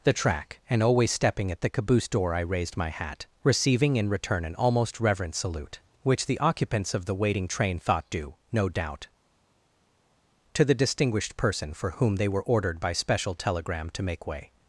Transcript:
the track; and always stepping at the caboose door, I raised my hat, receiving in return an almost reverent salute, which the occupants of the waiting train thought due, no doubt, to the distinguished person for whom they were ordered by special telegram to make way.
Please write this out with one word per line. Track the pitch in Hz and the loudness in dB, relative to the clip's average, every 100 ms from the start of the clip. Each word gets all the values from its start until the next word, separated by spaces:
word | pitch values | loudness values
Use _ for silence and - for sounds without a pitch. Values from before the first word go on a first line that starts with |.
the | - | 2
track; | - 127 80 - - _ | 2 0 0 -6 -18 _
and | 117 | 2
always | 113 123 117 | 4 4 2
stepping | - 110 - 95 | 2 0 0 -4
at | 85 | -2
the | 117 | -2
caboose | - 104 120 - | -2 2 2 2
door, | 113 90 | -2 0
I | 85 | -2
raised | 85 92 85 | -2 -2 -2
my | - 82 | -4 -6
hat, | - 78 76 - _ | -6 -10 -10 -16 _
receiving | 143 - 139 123 143 127 | 2 4 4 4 4 2
in | 101 | 0
return | 101 - 92 | -2 0 -2
an | 80 | -2
almost | 85 123 120 117 - | 0 2 2 0 0
reverent | 110 95 87 | 0 2 -2
salute, | - 95 80 71 - _ _ | -4 -6 -6 -10 -16 _ _
which | 131 131 | 0 2
the | - 131 | 0 0
occupants | 156 - - 110 95 | 0 0 -2 -2 -2
of | 101 | -4
the | 92 | -4
waiting | 95 104 101 92 | -2 0 0 -4
train | - 101 87 | -2 -2 0
thought | - 85 - | 0 0 0
due, | 87 73 - _ | -8 -8 -14 _
no | 110 95 | -2 0
doubt, | 87 80 71 - _ _ _ _ _ _ _ _ _ _ _ _ _ _ | -2 -6 -10 -16 _ _ _ _ _ _ _ _ _ _ _ _ _ _
to | - | 2
the | 143 | 4
distinguished | 127 135 - 135 107 - - | 4 2 2 0 0 -4 -2
person | 107 - 76 | -2 -2 -8
for | 78 92 | -6 -6
whom | - 120 98 | 0 2 2
they | 101 | 0
were | 98 | 0
ordered | - 113 92 82 | 2 2 2 -2
by | 90 | -2
special | 87 - 107 101 90 | -2 -2 -2 -2 -4
telegram | - 87 82 82 80 | -2 -2 -4 -6 -6
to | - | -4
make | 95 82 - | -4 -4 -8
way. | 73 - _ | -10 -12 _